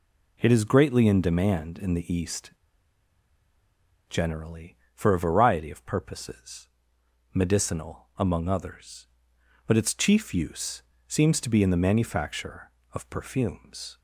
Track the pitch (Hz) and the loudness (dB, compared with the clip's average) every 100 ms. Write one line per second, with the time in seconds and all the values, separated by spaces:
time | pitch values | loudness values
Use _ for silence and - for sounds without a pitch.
0 | _ _ _ _ 113 120 107 131 147 123 | _ _ _ _ 4 4 4 4 4 4
1 | 110 98 87 85 101 90 80 85 95 85 | 4 4 2 2 0 -2 -6 -8 -4 -4
2 | 85 87 80 - - _ _ _ _ _ | -4 -6 -6 -10 -14 _ _ _ _ _
3 | _ _ _ _ _ _ _ _ _ _ | _ _ _ _ _ _ _ _ _ _
4 | _ - 82 80 80 82 82 _ _ _ | _ -4 -2 -4 -10 -16 -18 _ _ _
5 | 107 90 85 87 120 85 78 - - 95 | 2 4 2 4 4 4 -6 -14 -8 -8
6 | - - - - - - _ _ _ _ | -6 -14 -14 -16 -18 -20 _ _ _ _
7 | _ _ _ 95 92 101 - 82 80 80 | _ _ _ -4 0 0 0 -6 -8 -16
8 | _ - 98 82 85 95 82 - - - | _ -4 -2 0 -2 -4 -6 -18 -20 -20
9 | _ _ _ _ _ _ - 110 - - | _ _ _ _ _ _ 0 0 0 -2
10 | - 208 - 90 76 - - - _ _ | 2 2 2 -4 -4 -8 -12 -12 _ _
11 | _ - 156 156 123 110 98 87 92 110 | _ 0 2 2 0 2 4 2 2 2
12 | 113 92 73 - 76 - - _ _ - | 0 -4 -6 -10 -14 -16 -20 _ _ -14
13 | - - - 131 110 - - - - - | -10 -12 -8 -4 -4 -6 -18 -18 -18 -18